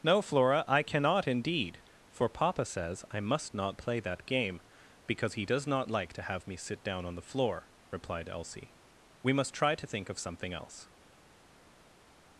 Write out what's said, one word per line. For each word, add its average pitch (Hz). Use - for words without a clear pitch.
"No, 180
Flora, 139
I 139
cannot 151
indeed, 123
for -
papa -
says 87
I 104
must 113
not 98
play 120
that 92
game, 107
because 113
he 104
does 135
not 131
like 98
to 101
have 92
me 95
sit -
down 92
on 87
the 85
floor," 117
replied -
Elsie. -
"We 131
must 139
try 143
to -
think 98
of 98
something 90
else." -